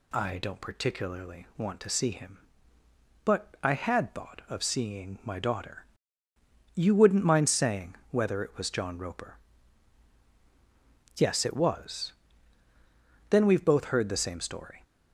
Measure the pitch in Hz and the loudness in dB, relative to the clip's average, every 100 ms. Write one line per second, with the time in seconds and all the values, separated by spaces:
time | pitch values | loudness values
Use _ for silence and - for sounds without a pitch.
0 | _ 120 98 92 104 92 - - 127 - | _ -4 -4 -6 -8 -8 -12 -4 -4 -4
1 | 95 90 90 87 92 - 104 92 104 - | -8 -8 -12 -16 -18 -8 -8 -8 -6 -2
2 | 127 92 95 95 _ _ _ _ _ _ | -2 -4 -16 -20 _ _ _ _ _ _
3 | _ _ - 202 - - 135 139 - 240 | _ _ 0 0 -2 -4 -2 0 0 0
4 | 135 - - - - - - 135 113 101 | -2 -8 -14 -18 -12 -6 -4 -2 -4 -8
5 | 92 98 113 95 117 110 - - - _ | -12 -12 -10 -4 -4 -4 -8 -16 -20 _
6 | _ _ _ _ _ _ _ - 175 208 | _ _ _ _ _ _ _ 0 4 8
7 | 214 190 175 156 151 - 127 101 90 - | 8 8 6 6 4 2 0 -2 -8 -16
8 | _ 123 107 101 104 - 92 - 90 87 | _ -2 -2 -2 -6 -6 -6 -4 -6 -8
9 | 90 - - - _ _ _ _ _ _ | -10 -12 -16 -20 _ _ _ _ _ _
10 | _ _ _ _ _ _ _ _ _ _ | _ _ _ _ _ _ _ _ _ _
11 | _ - 123 - 120 127 165 - - - | _ -2 0 0 -4 0 -2 -2 -12 -10
12 | - _ _ _ _ _ _ _ _ _ | -12 _ _ _ _ _ _ _ _ _
13 | _ _ _ 208 208 185 - 147 - 127 | _ _ _ 4 6 4 6 2 2 0
14 | 101 98 95 87 - 82 80 - _ _ | 0 -2 -4 -6 -10 -10 -14 -20 _ _
15 | _ | _